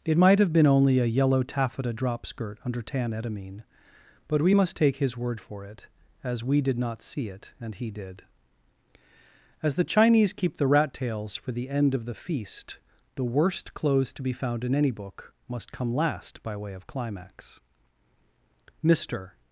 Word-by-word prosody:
It 160 Hz, -1 st, +1 dB
might 190 Hz, +3 st, +8 dB
have 205 Hz, -5 st, +5 dB
been 155 Hz, -2 st, +7 dB
only 135 Hz, -1 st, +6 dB
a 125 Hz, -, +3 dB
yellow 130 Hz, +2 st, +3 dB
taffeta 130 Hz, -2 st, -2 dB
drop 120 Hz, 0 st, -3 dB
skirt 110 Hz, -4 st, -7 dB
under 120 Hz, -1 st, -3 dB
tan 120 Hz, 0 st, -3 dB
etamine, 105 Hz, -3 st, -7 dB, 0.7 s
but 150 Hz, -1 st, +1 dB
we 185 Hz, +5 st, +5 dB
must 195 Hz, -3 st, +3 dB
take 140 Hz, -4 st, +3 dB
his 130 Hz, -4 st, -1 dB
word 120 Hz, -2 st, -4 dB
for 100 Hz, -1 st, -12 dB
it, 105 Hz, +2 st, -16 dB, 0.4 s
as 120 Hz, -2 st, -4 dB
we 145 Hz, +3 st, +2 dB
did 135 Hz, -3 st, 0 dB
not 120 Hz, -2 st, -4 dB
see 135 Hz, -7 st, -4 dB
it 95 Hz, +1 st, -14 dB
and 115 Hz, -2 st, -8 dB
he 115 Hz, +4 st, -6 dB
did. 95 Hz, -3 st, -11 dB, 1.4 s
As 155 Hz, -3 st, 0 dB
the 180 Hz, -, +2 dB
Chinese 220 Hz, -1 st, +6 dB
keep 180 Hz, -2 st, -3 dB
the 140 Hz, -, +2 dB
rat 145 Hz, 0 st, +4 dB
tails 110 Hz, -5 st, -4 dB
for -, -, -8 dB
the 120 Hz, +1 st, -5 dB
end 140 Hz, -1 st, +2 dB
of 115 Hz, -3 st, -6 dB
the 120 Hz, -, -6 dB
feast, 120 Hz, -, -6 dB, 0.4 s
the 130 Hz, -, -2 dB
worst 150 Hz, +10 st, 0 dB
clothes 135 Hz, -4 st, +1 dB
to -, -, -11 dB
be 130 Hz, -1 st, -1 dB
found 120 Hz, -1 st, -4 dB
in 125 Hz, +2 st, +1 dB
any 145 Hz, -2 st, +3 dB
book 100 Hz, -4 st, -14 dB
must 120 Hz, -2 st, -7 dB
come 120 Hz, -1 st, -3 dB
last 160 Hz, +1 st, -2 dB
by 110 Hz, -2 st, -5 dB
way 100 Hz, -1 st, -8 dB
of 95 Hz, 0 st, -14 dB
climax. 100 Hz, -8 st, -9 dB, 1.2 s
Mister. 120 Hz, -, +2 dB
125 Hz, 185 wpm, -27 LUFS, 115-145 Hz, 1.4 s, might